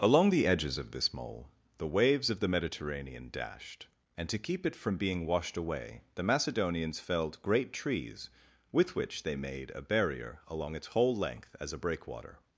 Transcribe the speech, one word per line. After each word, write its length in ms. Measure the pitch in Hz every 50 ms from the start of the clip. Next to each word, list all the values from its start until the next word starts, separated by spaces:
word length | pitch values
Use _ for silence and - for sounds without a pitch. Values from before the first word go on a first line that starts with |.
| 101
Along 280 | 107 131 160 190 208
the 160 | 185 156 110
edges 320 | 85 92 78 78 71 64 69
of 100 | 65 55
this 240 | 55 65 - - -
mole 340 | 65 60 57 55 58 62 71 _ _ _ _ _
the 80 | - 87
waves 460 | 78 73 98 117 131 143 139 123 117
of 80 | 107 95
the 80 | 104
Mediterranean 800 | 92 90 87 82 78 - - 78 73 73 71 69 65 64 60 64 62
dashed, 540 | 60 65 60 55 - - - - - _ - _ _ _ _ _ _
and 100 | - 85 82
to 100 | 110 107
keep 260 | - - 180 180 -
it 100 | 165 -
from 220 | - - 110 98
being 300 | 80 101 95 92 87 82
washed 280 | 80 87 87 82 - -
away, 440 | 87 82 82 80 67 58 55 57 58 _ _ _
the 80 | - 90
Macedonians 760 | 101 127 143 - 156 123 113 98 87 87 82 80 80 78 -
felled 400 | - - 90 85 80 78 78 - -
great 280 | 98 104 127 127 120
trees, 600 | - - - 127 113 87 64 58 104 - - - _ - - _ _ _ _ _
with 240 | - 151 180 175 -
which 300 | - - - - - -
they 100 | 80 71
made 380 | 69 67 67 67 67 65 - -
a 80 | -
barrier 560 | 71 - 104 110 104 80 67 62 58 58 - - _
along 300 | - 80 80 76 76 80
its 120 | 76 - -
whole 280 | - 110 123 127 123
length 400 | 104 92 69 60 58 - - - -
as 140 | 73 71
a 60 | 80 71
breakwater. 600 | - 87 80 - - - 62 58 - - - - _ _ _